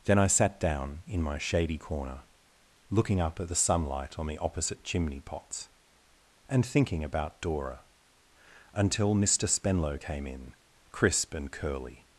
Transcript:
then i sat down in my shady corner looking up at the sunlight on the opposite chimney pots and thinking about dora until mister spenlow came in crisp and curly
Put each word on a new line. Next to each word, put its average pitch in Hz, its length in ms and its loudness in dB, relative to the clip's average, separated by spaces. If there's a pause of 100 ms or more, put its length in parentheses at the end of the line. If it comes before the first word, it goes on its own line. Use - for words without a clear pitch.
then 101 120 6
i 98 100 6
sat - 320 4
down 73 460 -2
in 90 160 -2
my 73 160 -2
shady 82 400 0
corner 67 440 -6 (680)
looking 101 300 2
up 82 200 0
at 87 100 -6
the 85 60 -4
sunlight 71 640 0
on 80 80 -4
the 76 140 -4
opposite - 440 -4
chimney 78 360 -2
pots - 500 -12 (800)
and 127 160 4
thinking 95 380 0
about 76 360 -4
dora 69 440 -4 (920)
until 104 400 2
mister 101 320 4
spenlow 82 560 0
came 71 260 -6
in 65 280 -12 (360)
crisp - 440 2
and 71 180 -6
curly 65 540 -8 (120)